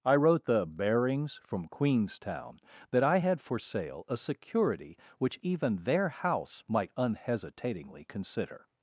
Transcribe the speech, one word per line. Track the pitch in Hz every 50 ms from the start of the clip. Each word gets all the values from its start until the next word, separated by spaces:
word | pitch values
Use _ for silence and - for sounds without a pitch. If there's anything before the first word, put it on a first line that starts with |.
| _
I | 127 139
wrote | 143 143 160 170 165 _
the | - 117 107 92
Barings | 82 80 80 98 104 113 120 123 127 135 139 151 143 - - _
from | _ - 95 85
Queenstown | - - - 143 143 135 117 104 92 - - - 104 87 71 62 - - - _ - - - - _
that | - 127 131
I | 147 175
had | 190 160 180 185 -
for | - - 127 110
sale | - - - 107 85 69 65 78 -
a | - 123
security | 117 - - 139 _ - - - 226 214 143 98 71 73 71 - _ - - -
which | _ 135 127 - - -
even | 180 180 160 156 123 104 90 85
their | 123 143 185 202
house | 165 - - - 180 160 98 76 - - - - -
might | 113 110 98 - _
unhesitatingly | - 127 120 107 - - - 120 110 - 73 _ - - 127 110 85 71 69 - - -
consider. | - - 101 95 - - 117 95 - - - - _ _ _